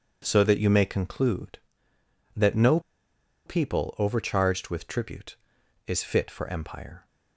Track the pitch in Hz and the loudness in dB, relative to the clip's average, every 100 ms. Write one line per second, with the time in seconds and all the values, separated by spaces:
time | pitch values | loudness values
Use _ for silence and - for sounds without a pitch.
0 | _ _ - 104 101 104 104 101 98 98 | _ _ 0 2 4 4 4 4 2 -2
1 | 92 - 131 90 98 - _ _ _ _ | -6 -2 -2 -2 -8 -18 _ _ _ _
2 | _ _ _ - 101 110 120 165 - _ | _ _ _ 0 2 4 4 2 -2 _
3 | _ _ _ _ - 175 147 82 73 - | _ _ _ _ -6 -4 -2 -2 -4 -2
4 | 104 117 - 101 95 92 - 82 - - | -2 -2 -2 0 0 0 -6 -8 -6 -8
5 | 113 - - - _ _ _ _ - 92 | -6 -12 -16 -20 _ _ _ _ -6 -6
6 | - 104 - - - 87 78 - 71 80 | 0 -2 -2 -10 -8 -6 -8 -12 -14 -18
7 | _ _ _ | _ _ _